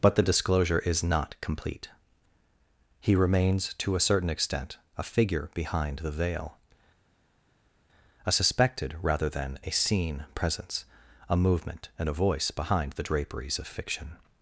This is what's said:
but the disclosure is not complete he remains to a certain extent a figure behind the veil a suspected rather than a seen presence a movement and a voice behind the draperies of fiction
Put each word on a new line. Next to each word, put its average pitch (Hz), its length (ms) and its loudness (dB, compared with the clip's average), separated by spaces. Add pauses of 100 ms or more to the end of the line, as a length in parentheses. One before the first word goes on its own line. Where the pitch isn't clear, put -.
but 202 140 8
the 104 80 6
disclosure 90 560 4
is 85 240 0
not 85 380 0
complete - 480 -6 (1080)
he 104 160 4
remains 92 600 2
to 98 200 -2
a 90 40 0
certain 90 320 0
extent - 460 -4 (200)
a - 60 -6
figure 90 500 0
behind 76 460 -2
the 80 100 -4
veil 80 480 -4 (1700)
a 95 60 2
suspected 95 680 0
rather 78 300 0
than 69 320 -6
a - 80 -8
seen 80 540 -2 (100)
presence - 520 -4 (440)
a 92 60 4
movement 87 540 2 (100)
and 80 80 -2
a 73 100 -4
voice 87 320 0
behind 76 440 -2
the 76 100 -6
draperies 71 560 -4
of 80 80 -12
fiction - 480 -10 (260)